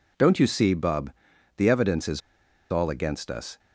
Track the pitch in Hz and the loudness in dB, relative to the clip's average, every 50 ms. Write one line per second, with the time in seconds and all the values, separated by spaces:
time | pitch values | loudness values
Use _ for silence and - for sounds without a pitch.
0 | _ _ _ _ 131 165 190 - 185 - - - 117 95 95 82 80 87 78 76 | _ _ _ _ 4 4 4 4 2 0 2 2 2 2 2 0 0 -2 -2 -2
1 | 69 71 - _ _ _ _ _ _ _ _ - 101 107 127 123 120 95 87 80 | -6 -8 -16 _ _ _ _ _ _ _ _ 2 2 2 4 4 2 0 0 -2
2 | - - 76 69 _ _ _ _ _ _ _ _ _ _ 90 85 87 80 73 64 | -2 -4 -8 -8 _ _ _ _ _ _ _ _ _ _ -2 -2 -2 -2 -4 -4
3 | 80 78 73 73 - - 64 58 - - - _ _ _ | -4 -6 -6 -6 -8 -10 -10 -10 -10 -14 -18 _ _ _